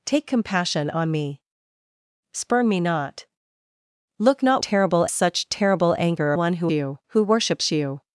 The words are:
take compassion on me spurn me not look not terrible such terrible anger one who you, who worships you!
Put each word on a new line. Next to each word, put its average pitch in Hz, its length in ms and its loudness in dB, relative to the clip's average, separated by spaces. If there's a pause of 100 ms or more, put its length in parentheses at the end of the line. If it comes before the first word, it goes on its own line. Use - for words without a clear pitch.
take 302 220 0
compassion 175 600 -2
on 160 220 -2
me 147 300 -4 (920)
spurn 240 340 0
me 196 120 2
not 165 460 -4 (920)
look 262 240 2
not 262 220 2
terrible 185 500 2
such - 380 -2
terrible 180 480 2
anger 160 380 0
one 170 200 0
who 165 180 -2
you, 139 280 -2 (100)
who 220 160 2
worships - 480 0
you! 143 280 -2 (180)